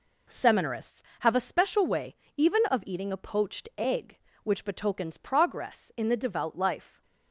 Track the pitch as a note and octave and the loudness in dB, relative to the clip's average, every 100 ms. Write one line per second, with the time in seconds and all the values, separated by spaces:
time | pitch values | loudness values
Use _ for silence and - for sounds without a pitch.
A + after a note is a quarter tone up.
0 | _ _ _ - A#3+ G#3+ D3+ A#2 - - | _ _ _ 2 4 4 0 -6 -10 -18
1 | _ - A#3+ A#3+ - - F#4+ G#4+ D#4+ E3 | _ 0 2 2 0 0 2 2 2 0
2 | B2 - _ - D#4+ G#4 A4+ A#3+ - F3 | -4 -14 _ 2 2 4 2 0 -2 -4
3 | G3 F#3+ - G#3 G3+ - - - B3+ G3 | -4 -6 -2 -2 0 -4 -12 -4 -2 -2
4 | - _ _ _ - G3+ - - G#3 G3 | -4 _ _ _ -2 -2 -2 -4 -4 -2
5 | E3 - - C#4 E4 F3 A#2+ - - - | -6 -8 0 2 2 0 -10 -12 -14 -4
6 | A3 A#3 A#3+ D#3+ D#3 E3+ F#3 D#3+ - _ | 0 0 0 -2 -4 -2 -2 -2 -10 _
7 | _ _ _ | _ _ _